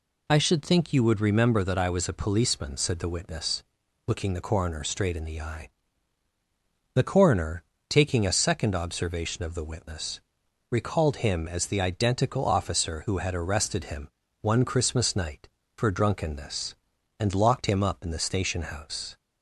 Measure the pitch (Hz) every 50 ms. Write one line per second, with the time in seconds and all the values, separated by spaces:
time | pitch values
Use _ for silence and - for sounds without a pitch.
0 | _ _ _ _ _ - 151 151 147 - 180 151 - - 175 175 151 - - 135
1 | 113 113 113 98 107 104 101 110 117 120 117 107 92 92 92 92 90 90 90 90
2 | 85 - 82 - - 110 98 107 120 - - - - 69 69 - - - 92 85
3 | - 87 87 85 - - 87 78 - - - - _ _ _ _ _ _ _ _
4 | _ - 110 - - 98 92 90 - - 113 98 90 87 80 76 71 - - -
5 | 101 90 82 80 78 78 78 78 76 78 78 78 78 - _ _ _ _ _ _
6 | _ _ _ _ _ _ _ _ _ _ _ _ _ _ _ _ _ _ _ 131
7 | 123 - - 190 196 170 120 90 80 80 82 85 _ _ _ _ _ _ - 147
8 | 147 - - 117 104 92 87 - - - 165 - - 110 92 87 82 87 - -
9 | 90 85 87 85 82 - - - 87 87 85 85 76 78 80 78 - - 78 73
10 | - - - - _ _ _ _ _ _ _ _ _ _ 120 117 - - - 170
11 | 160 147 131 - - 107 90 82 80 82 85 90 - - 104 98 90 92 90 _
12 | 120 120 120 - 139 - - 131 - - 110 95 - - 85 - - - 82 78
13 | - - 101 87 87 92 90 87 85 87 98 104 - - - 92 - - 76 73
14 | 71 - _ _ _ _ _ _ - 107 110 123 127 - - 127 123 - - 127
15 | 113 - - 101 85 78 73 _ - _ _ _ _ _ _ - - 110 90 95
16 | 104 104 98 - - 78 76 73 73 - - - - - - _ _ _ _ _
17 | _ _ _ _ 110 101 87 95 107 117 127 - - - 98 95 101 95 87 _
18 | - 87 80 80 - - - 95 92 - - 90 82 - 78 76 76 - - -
19 | - - - _ _ _ _ _